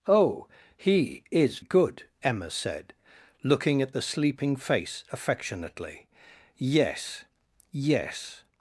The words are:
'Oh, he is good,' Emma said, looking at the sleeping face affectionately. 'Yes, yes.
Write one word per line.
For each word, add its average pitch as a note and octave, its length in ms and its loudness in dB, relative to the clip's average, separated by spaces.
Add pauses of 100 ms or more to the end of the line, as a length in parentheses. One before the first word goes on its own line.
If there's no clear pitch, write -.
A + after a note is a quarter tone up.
'Oh, F#3+ 400 4 (300)
he F#3+ 520 0
is D3 320 2
good,' - 440 2 (180)
Emma A2 260 -2
said, - 460 -8 (480)
looking C#3 400 2
at C3+ 100 -6
the - 120 -4
sleeping C#3+ 520 -2
face - 560 -4
affectionately. E2+ 960 -8 (500)
'Yes, C3 680 -2 (480)
yes. C#3 720 -4 (160)